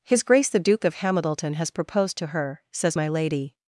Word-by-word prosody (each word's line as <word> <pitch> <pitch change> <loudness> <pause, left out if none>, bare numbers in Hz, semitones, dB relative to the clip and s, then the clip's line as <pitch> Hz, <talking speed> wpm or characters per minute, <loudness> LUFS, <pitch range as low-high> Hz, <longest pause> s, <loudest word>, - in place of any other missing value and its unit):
"His 245 -2 +3
Grace 265 +3 +5
the 215 - +2
Duke 205 +4 +2
of 175 -3 +1
Hamilton 165 -6 -1
has 160 +1 -3
proposed 185 +5 -2
to 170 - -4
her," 150 -2 -5
says 170 -2 -1
my 155 -2 -1
lady. 150 -4 -3
165 Hz, 210 wpm, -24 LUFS, 155-195 Hz, -, Grace